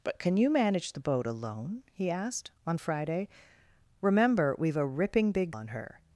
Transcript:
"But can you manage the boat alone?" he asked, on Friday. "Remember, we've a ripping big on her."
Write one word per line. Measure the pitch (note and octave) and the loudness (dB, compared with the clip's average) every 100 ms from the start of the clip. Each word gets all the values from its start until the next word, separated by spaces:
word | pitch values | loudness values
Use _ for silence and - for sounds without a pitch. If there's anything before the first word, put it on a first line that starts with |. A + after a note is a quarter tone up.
"But | - - | -6 -2
can | F3 F#3+ | 0 4
you | C4 | 4
manage | D4+ G#3+ F#3+ - | 4 2 0 -4
the | C#3+ | -6
boat | C#3+ C3 A#2 | -2 0 0
alone?" | A2+ A2+ A2 C3+ A#3 _ | -4 -6 -6 -8 -10 _
he | - F#3 | -6 -4
asked, | F3 G#3+ - - _ | -2 -4 -8 -12 _
on | - E3 | -4 -4
Friday. | - D3+ D3+ E3+ G#3 - - _ _ _ _ _ | -2 -4 -2 -4 -6 -14 -20 _ _ _ _ _
"Remember, | G3 G3+ A#3+ A3+ C#3+ - | 2 4 4 4 2 2
we've | D#3+ D3+ | 0 0
a | |
ripping | C#3+ C3+ G3 A3+ G#3+ | -2 0 2 2 2
big | F#3+ F3+ | 0 -2
on | A2+ A2 | -6 -10
her." | A#2 - - _ | -10 -10 -16 _